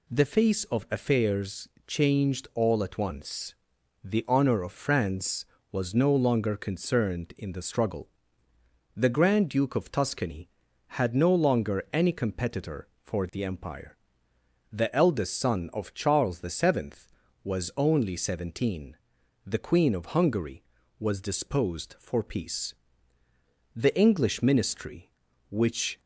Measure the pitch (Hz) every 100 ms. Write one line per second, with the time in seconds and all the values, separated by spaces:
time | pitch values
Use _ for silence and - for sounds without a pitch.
0 | _ 123 143 220 226 202 - 113 - 107
1 | - 135 107 101 98 - - _ - -
2 | 143 143 139 127 - - 113 110 95 -
3 | 101 73 - - - _ _ _ _ _
4 | 101 110 - 131 139 110 90 - - 143
5 | 101 95 - - - _ _ 98 90 110
6 | 143 143 123 117 107 104 - 90 - 123
7 | 104 87 85 - 101 90 - - 110 78
8 | - _ _ _ _ _ _ _ _ -
9 | 123 127 180 208 170 135 139 113 - -
10 | 139 - 87 76 - _ _ _ _ -
11 | 120 123 170 180 151 123 104 95 - 151
12 | 180 165 113 - 120 - 82 73 - _
13 | - 107 92 95 95 95 92 71 - _
14 | _ _ _ _ _ _ _ 107 113 131
15 | 180 131 95 - 131 101 87 107 98 -
16 | 147 147 107 85 87 - 180 135 71 -
17 | - _ _ _ 95 92 87 - 147 156
18 | 101 90 - 85 85 - 120 85 71 -
19 | _ _ _ _ - 107 - 175 156 92
20 | 82 156 175 110 76 67 _ _ _ _
21 | 107 98 98 - - 143 104 82 - -
22 | - 120 - 104 80 - - - _ _
23 | _ _ _ _ _ _ _ 117 139 165
24 | 220 196 110 - 120 139 - - - 87
25 | - _ _ _ _ 104 120 - - -